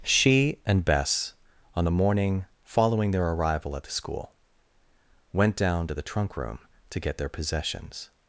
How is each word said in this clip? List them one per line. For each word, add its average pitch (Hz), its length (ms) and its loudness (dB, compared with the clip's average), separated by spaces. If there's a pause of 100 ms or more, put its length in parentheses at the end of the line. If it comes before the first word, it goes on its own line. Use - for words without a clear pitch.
She 135 600 4
and 98 180 4
Bess, - 500 0 (420)
on 85 100 2
the 85 60 2
morning 95 560 2 (180)
following 110 460 2
their 92 160 2
arrival 80 500 -2
at 69 80 -10
the - 60 -18
school, - 420 -8 (1000)
went 101 240 4
down 87 320 0
to 76 60 -4
the 73 80 -6
trunk - 340 -4
room 60 240 -8 (300)
to - 100 -6
get - 180 -4
their 71 100 -4
possessions. - 840 -6 (180)